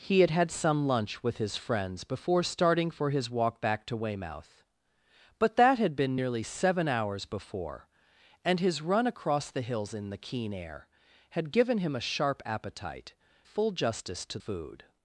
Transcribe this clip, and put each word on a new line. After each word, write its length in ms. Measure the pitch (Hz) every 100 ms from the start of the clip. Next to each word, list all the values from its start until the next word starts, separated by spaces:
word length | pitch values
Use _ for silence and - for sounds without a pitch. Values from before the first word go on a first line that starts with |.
He 180 | - 190
had 100 | 170
had 180 | 165 170
some 380 | - 160 151 143
lunch 340 | 123 104 -
with 160 | 120 -
his 180 | 107
friends 500 | - - 110 95 92
before 360 | - 131 - 180
starting 480 | 170 - 170 170 165
for 220 | - 147
his 180 | 139 120
walk 320 | 120 117 -
back 240 | 113 107
to 120 | - 117
Weymouth, 640 | 110 101 85 76 - _ _ _ _ _ _ _ - _
but 200 | 220 233
that 200 | 247 254
had 180 | 202
been 200 | 143 135
nearly 280 | 131 127 117
seven 460 | 107 - 185 180 156
hours 380 | 120 104 98
before, 640 | - 101 - 98 80 64 - _ _ _ - _
and 160 | 170 180
his 200 | 185 147
run 260 | 156 202 247
across 440 | - 165 147 -
the 100 | 139
hills 320 | 117 117 104
in 180 | 110 101
the 140 | 98
keen 280 | - 123 110
air 340 | 95 85 71 - _ _ _ _
had 200 | 175 160
given 280 | 220 247 226
him 180 | 175 131
a 140 | -
sharp 300 | - 143 135
appetite, 680 | 113 107 101 - 87 67 - _ _ _
full 300 | _ - 220
justice 540 | 175 123 107 - 87 -
to 120 | 110
food. 480 | - 92 71 52 - _